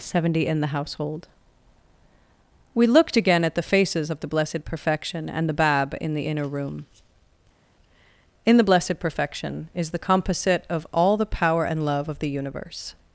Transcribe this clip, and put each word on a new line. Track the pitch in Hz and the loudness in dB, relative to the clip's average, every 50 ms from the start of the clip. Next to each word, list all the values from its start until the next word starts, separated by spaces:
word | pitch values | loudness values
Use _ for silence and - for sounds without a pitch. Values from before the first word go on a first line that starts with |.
Seventy | - - - 175 160 165 160 160 160 | -12 -2 -2 0 2 2 0 0 0
IN | - 160 156 | 0 0 -2
THE | 147 | -2
HOUSEHOLD. | 143 147 147 147 - - - 151 147 156 165 - _ _ _ _ _ _ _ _ _ _ _ _ _ _ _ _ _ _ _ _ _ _ _ _ _ _ _ _ _ _ | -2 -2 -4 -6 -6 -8 -8 -6 -6 -6 -10 -12 _ _ _ _ _ _ _ _ _ _ _ _ _ _ _ _ _ _ _ _ _ _ _ _ _ _ _ _ _ _
We | 226 233 | 4 4
looked | 226 240 311 330 - - | 8 8 6 6 6 2
again | 233 175 190 175 170 170 | 2 4 4 4 4 2
at | 165 - | 0 0
the | 175 | -4
faces | 165 - 196 196 196 - - 170 151 156 | -2 2 2 2 2 2 0 -4 -4 -4
of | 165 - | -6 -6
the | - | -6
Blessed | 151 156 156 156 - - 160 - | -2 -2 -2 -2 -2 -4 -8 -6
Perfection | - 160 156 - 165 151 151 - - - 165 156 160 | -6 -10 -4 -2 -2 -2 -2 -4 -10 -8 -8 -8 -6
and | - 160 165 | -4 -2 -2
the | 160 156 | -2 0
Bab | 156 160 151 147 139 139 139 - - | 2 2 2 2 2 0 -2 -4 -6
in | - 156 151 | -6 -4 -4
the | 151 | -2
inner | 139 156 151 151 147 | -2 -2 -2 -2 -4
room. | 139 143 143 139 139 - 147 147 _ _ - _ _ _ _ _ _ _ _ _ _ _ _ _ _ _ _ _ _ _ _ _ _ _ _ _ _ _ _ _ | -4 -4 -6 -6 -6 -8 -10 -12 _ _ -20 _ _ _ _ _ _ _ _ _ _ _ _ _ _ _ _ _ _ _ _ _ _ _ _ _ _ _ _ _
In | 226 233 | 6 6
the | 240 220 | 6 8
Blessed | 190 185 175 - - 175 - | 6 4 4 4 0 -6 -2
Perfection | - 160 - - 143 147 - - - 143 139 151 156 160 - | -4 -4 -2 -2 -4 -4 -6 -10 -8 -8 -8 -8 -10 -8 -6
is | 175 165 160 | -6 -6 -6
the | - 170 | -6 -6
composite | - - 190 190 185 - 175 - - 196 180 170 - - | 0 2 0 2 2 0 -4 -2 0 0 0 0 -2 -6
of | 175 160 170 - | -6 -6 -6 -2
all | - 165 170 196 208 | 0 2 4 4 4
the | 208 214 | 2 0
Power | 208 - - 175 165 165 170 156 | -4 -2 0 2 2 2 2 0
and | - 160 156 151 | 0 -2 0 0
Love | 147 143 143 147 160 | 0 0 -2 -2 -6
of | 147 - | -6 -6
the | 156 147 | -4 -4
universe. | 139 139 139 139 135 - - 165 - - - - - _ _ _ | -4 -4 -6 -6 -8 -10 -12 -12 -14 -14 -14 -16 -18 _ _ _